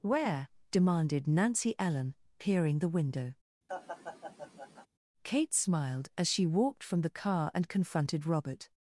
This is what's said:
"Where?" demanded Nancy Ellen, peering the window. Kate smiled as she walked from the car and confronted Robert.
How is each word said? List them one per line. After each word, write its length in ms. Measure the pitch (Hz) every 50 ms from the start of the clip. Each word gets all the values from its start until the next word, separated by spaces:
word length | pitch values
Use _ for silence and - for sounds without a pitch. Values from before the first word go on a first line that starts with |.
"Where?" 480 | - 202 262 311 311 226 160 135 139 - - - - _
demanded 560 | - 190 180 185 175 165 156 147 147 143 139
Nancy 480 | 151 151 170 202 240 233 - - 226 -
Ellen, 380 | - 190 175 151 135 127 131 - _ - - _ _
peering 400 | - 202 196 180 165 151 147 151
the 100 | 175 170
window. 460 | 165 180 151 135 131 135 127 123 135 _ _ _ _ _ _ _ 185 185 - - 170 - - 170 160 - - 151 - - 147 - - - 135 - - - - _ _ _ _ _ _ _ _
Kate 300 | - - 285 320 - -
smiled 560 | - - 190 175 156 143 131 131 131 135 - _
as 120 | - 175 -
she 160 | - - 185
walked 380 | 165 156 190 240 277 277 _ -
from 180 | - 190 175
the 80 | 165 165
car 420 | _ - - 202 190 170 151 143 -
and 140 | 180 175
confronted 580 | - - 196 175 - - 165 147 - - 156 147
Robert. 440 | 160 170 156 147 135 131 - - - _ _ _